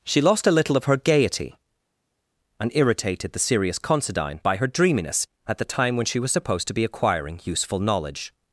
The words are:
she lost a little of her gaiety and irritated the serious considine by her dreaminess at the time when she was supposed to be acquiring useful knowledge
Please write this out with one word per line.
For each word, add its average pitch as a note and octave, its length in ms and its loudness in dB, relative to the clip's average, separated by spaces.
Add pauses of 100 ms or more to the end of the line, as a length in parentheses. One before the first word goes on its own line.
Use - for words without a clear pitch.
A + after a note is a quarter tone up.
she - 180 2
lost G3 260 4
a F#3+ 40 6
little D#3 260 2
of B2+ 80 0
her C#3 120 4
gaiety C3 580 0 (1040)
and A#2 140 -2
irritated A2 580 0
the - 60 -8
serious F#2+ 400 0
considine E2+ 640 -2
by F#2+ 160 2
her A#2+ 100 0
dreaminess C3 580 0 (220)
at A2 120 -4
the A#2+ 60 -4
time B2 320 0
when A#2 100 0
she - 140 -2
was B2+ 120 -2
supposed G2 380 -2
to G2+ 60 -6
be A2+ 100 2
acquiring E2+ 600 -2
useful F#2 340 -2
knowledge F#2 540 -2 (200)